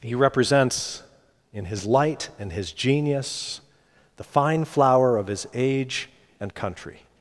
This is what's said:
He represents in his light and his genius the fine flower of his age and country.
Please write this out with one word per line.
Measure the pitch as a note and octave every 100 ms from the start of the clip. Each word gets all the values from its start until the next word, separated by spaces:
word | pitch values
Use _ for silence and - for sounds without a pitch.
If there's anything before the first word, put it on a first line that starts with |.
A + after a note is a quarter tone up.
He | A#2
represents | B2 C#3 - A#2 C#3 C3 - - - - _ _ _ _
in | G#2+
his | F2 G#2
light | G2+ B2+ D3+ C#3+ - -
and | G2
his | F2 F#2+
genius | - - C#3+ D3 C#3 C3 - - - _ _ _ _ _ _
the |
fine | - C#3+ C#3+ D#3+
flower | D#3 C#3+ C3+ C3 B2+ A2+
of | G2
his | G2+ -
age | A#2+ C3 C3+ C3 - - _ _ _
and | G2+
country. | - G2+ F2 - - _ _